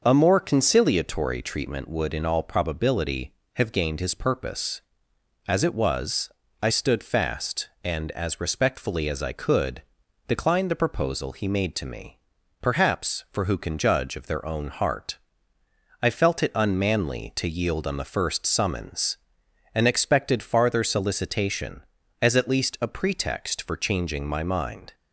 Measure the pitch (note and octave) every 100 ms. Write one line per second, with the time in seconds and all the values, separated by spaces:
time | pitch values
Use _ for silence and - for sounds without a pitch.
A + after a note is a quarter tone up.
0 | A#2+ C#3 E3 F#3+ - C#3 - A3+ G3+ F#2
1 | D#2 - C2+ B1 - D#2 - C#2 - D#2+
2 | D#2 D#2 D#2+ D#2+ - F#2 D#2+ D#2 B2 A#2
3 | D2 C2+ B1+ _ _ - A2+ G2 E2 D#2+
4 | F2+ - B2+ B2 - - - - _ _
5 | _ _ _ _ - F#2+ D#3 G#2+ G#2 B1+
6 | C2 - - _ _ _ A2 - - A#2
7 | - A#2 C#2 - - - - _ F2+ D#2+
8 | D#2 - E2 - F2 - C3 - - E2+
9 | D2 C#2 C#2 - - B2+ C2 B1 _ _
10 | _ _ - A#2+ E3 F3+ F#3+ E3 E3 -
11 | C2+ C2+ C2+ - G2 G2+ F#2 - C2 B1
12 | - _ _ _ _ _ B2 A#2+ F3+ F2
13 | - - - - F#2+ G2 - D#2 A#2 D#2+
14 | C2 D2+ - D#2+ D#2 D#2 D2 - F2+ A1
15 | - - _ _ _ _ _ _ _ _
16 | A#2+ - E3 E3 - - G#2+ F#2+ G2+ A2
17 | D#2 A#1+ A1+ - F2 E2 F2 D#2+ D2 C#2
18 | C2+ G#2 E2+ - - - G2 B1 A1 -
19 | - - _ _ _ _ _ A2 A#2 -
20 | - C#3+ - A#2+ - A#2 A#2+ A#2 A2 G#2+
21 | G2 F#2+ F2+ - G2 - - - _ _
22 | _ _ A#2+ B2 B2 C3+ B2 - A2+ -
23 | F#3+ G3 - - - - - E2 - F#2+
24 | E2+ D2 C#2+ D2+ E2+ F#2 C2 G#2 - _
25 | _